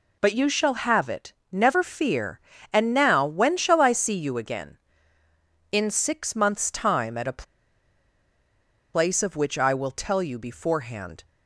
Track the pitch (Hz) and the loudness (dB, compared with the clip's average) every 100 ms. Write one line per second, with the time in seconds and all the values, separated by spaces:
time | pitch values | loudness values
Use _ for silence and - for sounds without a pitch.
0 | _ _ 208 220 285 - 294 240 240 220 | _ _ 0 2 0 2 0 0 2 0
1 | 131 95 - _ _ 185 240 359 349 - | 0 -8 -10 _ _ 2 4 4 -2 -4
2 | 294 139 101 - _ - - 214 226 247 | -2 0 -4 -10 _ -20 0 0 2 2
3 | 277 156 143 160 247 359 - 330 262 233 | 4 4 2 2 2 2 2 4 6 2
4 | - 196 143 120 110 110 71 78 _ _ | -2 -2 -2 -4 -4 -8 -8 -18 _ _
5 | _ _ _ _ _ _ _ 208 214 - | _ _ _ _ _ _ _ -2 0 -2
6 | - 311 - 220 208 208 - - 214 156 | -2 -4 -6 0 0 0 -6 -2 0 0
7 | 113 117 123 - - _ _ _ _ _ | -2 -4 -6 -8 -18 _ _ _ _ _
8 | _ _ _ _ _ _ _ _ _ 170 | _ _ _ _ _ _ _ _ _ 0
9 | 170 185 202 151 143 147 131 135 135 - | 0 0 -4 -2 -4 2 0 0 -4 -8
10 | - 190 175 123 120 - 165 160 117 113 | -2 -2 -2 -6 -10 -6 -2 -2 -2 -10
11 | 90 80 _ _ | -12 -14 _ _